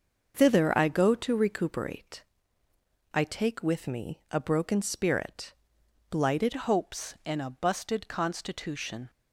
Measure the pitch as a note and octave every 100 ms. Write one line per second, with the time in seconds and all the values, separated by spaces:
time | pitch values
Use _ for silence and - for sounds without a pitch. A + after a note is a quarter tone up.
0 | _ _ _ - C#4 G#3 D#3 - D#3 E3
1 | F#3+ A#3 - A3+ G#3+ - E3+ - - -
2 | _ - _ _ _ _ _ _ _ _
3 | _ D3+ D3+ - A3+ A3+ D#3+ E3 - A#2+
4 | - - _ D#3 - D#3 E3+ G3+ - -
5 | F#3 B2+ - - - _ _ _ _ _
6 | _ D#3+ C#3 D3 A3+ C4+ - G3 - -
7 | - - - D3+ C3+ B2+ F3 F#3 - A3
8 | - - E3+ F3 - - - D3 - A2
9 | B2 _ _